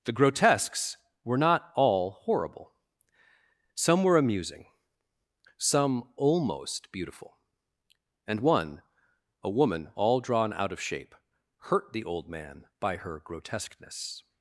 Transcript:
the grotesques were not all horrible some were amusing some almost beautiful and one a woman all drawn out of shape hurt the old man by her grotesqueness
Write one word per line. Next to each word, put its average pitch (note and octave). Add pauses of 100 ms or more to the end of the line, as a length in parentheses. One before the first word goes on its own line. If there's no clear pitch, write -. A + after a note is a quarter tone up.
the C3
grotesques C#3 (260)
were A#2+
not D#3+
all G2
horrible G2+ (1000)
some F3
were F#3
amusing G#2+ (920)
some C#3
almost C#3
beautiful - (880)
and G#2+
one G2 (600)
a F#2+
woman G2
all A#2
drawn A2+
out F#2+
of F2
shape - (440)
hurt -
the A2+
old E2
man D#2 (120)
by F#2+
her D#2+
grotesqueness - (180)